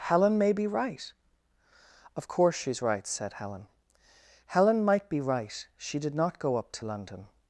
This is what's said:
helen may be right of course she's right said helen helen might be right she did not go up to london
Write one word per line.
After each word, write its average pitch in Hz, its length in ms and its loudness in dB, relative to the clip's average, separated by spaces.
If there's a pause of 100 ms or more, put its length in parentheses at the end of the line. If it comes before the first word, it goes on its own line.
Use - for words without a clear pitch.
helen 196 360 4
may 208 140 4
be 208 160 0
right 226 460 -6 (1000)
of - 120 -8
course 175 280 4
she's - 260 -6
right 107 260 0
said - 300 -6
helen 101 320 -12 (800)
helen 214 360 4
might 202 260 2
be 147 120 0
right 127 540 -2
she - 240 -6
did 147 140 -4
not 160 240 0
go 135 180 0
up 110 160 -4
to - 140 -12
london 101 440 -10 (220)